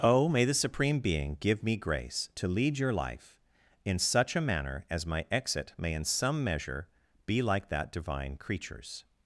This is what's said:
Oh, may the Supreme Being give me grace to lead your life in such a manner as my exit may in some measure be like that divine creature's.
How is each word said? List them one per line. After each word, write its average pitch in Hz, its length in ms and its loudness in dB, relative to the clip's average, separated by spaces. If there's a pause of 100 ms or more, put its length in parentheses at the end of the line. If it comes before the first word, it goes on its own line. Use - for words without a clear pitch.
Oh, 127 240 6
may 127 180 4
the 139 100 2
Supreme 143 440 0
Being 73 400 0
give 104 220 2
me 110 140 0
grace 73 580 -4
to - 140 -2
lead 131 320 0
your 135 120 0
life 65 480 -4 (460)
in 92 140 2
such - 360 2
a 170 60 2
manner 71 480 -2
as 82 160 -2
my 80 240 -2
exit - 480 -2
may 82 160 -2
in 78 120 -2
some 143 380 0
measure 76 440 -4 (400)
be 117 160 2
like 101 260 0
that 76 220 -2
divine 69 460 -4
creature's. - 680 -8 (200)